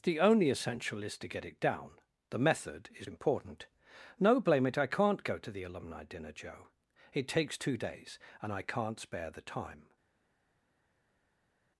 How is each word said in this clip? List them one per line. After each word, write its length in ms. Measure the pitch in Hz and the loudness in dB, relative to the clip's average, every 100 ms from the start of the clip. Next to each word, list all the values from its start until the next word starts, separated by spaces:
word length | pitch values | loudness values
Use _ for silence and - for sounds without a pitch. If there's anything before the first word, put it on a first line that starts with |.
The 160 | - 156 | 0 6
only 300 | 190 226 156 | 8 8 6
essential 540 | 117 - 117 - 110 | 2 -2 -4 -6 -6
is 120 | 101 - | -8 -8
to 80 | 90 | -8
get 180 | 95 | -8
it 140 | 85 - | -8 0
down, 400 | 147 90 69 - _ _ _ | 0 0 -10 -20 _ _ _
the 80 | 110 | 2
method 500 | 147 156 - 76 - - | 2 2 -2 -12 -14 -14
is 80 | 101 | -14
important. 600 | 98 160 113 95 110 - _ _ - - - | -2 0 0 -4 -16 -18 _ _ -20 -20 2
No, 200 | 196 254 | 4 6
blame 280 | 175 143 131 | 4 4 4
it, 100 | 135 | 2
I 100 | 139 | 0
can't 380 | - 208 202 | 2 2 2
go 140 | - 92 | -2 -6
to 120 | - | -6
the 120 | 101 | -10
Alumni 420 | 90 87 82 78 | -8 -10 -10 -12
dinner, 280 | 78 87 78 | -12 -12 -12
Joe. 360 | 78 85 80 - _ _ _ - | -12 -14 -16 -20 _ _ _ -6
It 120 | 151 127 | -6 0
takes 300 | 165 151 - | 0 0 -2
two 220 | - 117 | -2 -2
days, 400 | 95 71 - - - - | -4 -8 -16 -20 -20 -10
and 100 | 104 | -6
I 80 | 98 | -6
can't 400 | - - 110 110 | -4 -4 -4 -6
spare 300 | - 90 82 | -8 -8 -8
the 100 | - | -10
time. 500 | - 131 85 76 - _ _ _ _ _ _ _ _ _ _ _ _ _ _ _ _ _ _ | -10 -8 -10 -14 -20 _ _ _ _ _ _ _ _ _ _ _ _ _ _ _ _ _ _